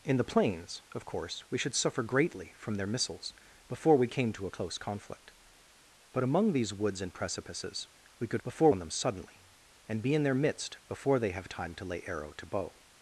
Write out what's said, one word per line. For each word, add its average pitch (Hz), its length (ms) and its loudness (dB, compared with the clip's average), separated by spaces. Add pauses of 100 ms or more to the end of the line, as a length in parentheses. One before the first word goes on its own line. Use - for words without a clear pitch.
In 135 140 4
the - 60 4
plains, 101 580 0 (140)
of 120 100 -6
course, - 460 -6
we 127 80 0
should 135 160 -4
suffer - 260 0
greatly 113 560 0
from - 180 -4
their 98 120 0
missiles 101 480 -4 (320)
before 156 280 6
we 123 120 6
came 117 260 0
to 95 140 -6
a 87 40 -4
close - 280 -6
conflict; - 560 -10 (800)
but 131 100 2
among 175 300 4
these 110 200 2
woods 98 280 0
and 90 120 -4
precipices - 760 -8 (280)
we 120 100 -4
could - 140 -2
before 156 280 6
on 95 120 6
them 80 100 -8
suddenly, - 540 -6 (420)
and 110 160 -2
be 135 100 0
in 151 120 2
their 135 100 4
midst - 440 -2 (100)
before 135 320 2
they 104 100 2
have 92 160 -8
time 87 280 -8
to 101 100 -10
lay 87 200 -6
arrow 76 280 -6
to - 120 -14
bow. 87 300 -4 (260)